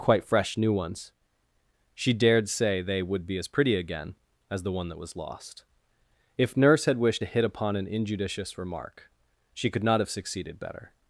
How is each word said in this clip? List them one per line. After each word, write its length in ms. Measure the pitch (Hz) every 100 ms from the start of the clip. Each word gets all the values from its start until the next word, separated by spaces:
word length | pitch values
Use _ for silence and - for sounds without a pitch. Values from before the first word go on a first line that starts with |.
Quite 240 | - 107
fresh 320 | - 110 98 -
new 160 | 110
ones. 400 | 101 85 85 - _ _ _ _ _ _ _ _
She 200 | - 131
dared 340 | 113 117 113 101
say 320 | - 110 92
they 220 | 90 95
would 240 | 90 95 85
be 100 | 92
as 120 | -
pretty 280 | - 139 98
again 400 | 85 80 78 - _ _ _
as 120 | 98
the 100 | 95
one 160 | 92 87
that 100 | 80
was 160 | 82
lost.' 520 | 87 78 - - - _ _ _ _ _ _ _ -
"If 180 | 127 -
nurse 300 | 139 151 -
had 100 | 127
wished 260 | 117 -
to 60 |
hit 200 | 104 120
upon 320 | 113 - 107 101
an 100 | 92
injudicious 720 | 107 107 101 98 - 92 -
remark, 520 | 92 85 - - - _ _ _ _
she 160 | - 120
could 160 | 110 110
not 160 | 113
have 80 | 101
succeeded 500 | - - 95 85 -
better. 320 | 85 82 - _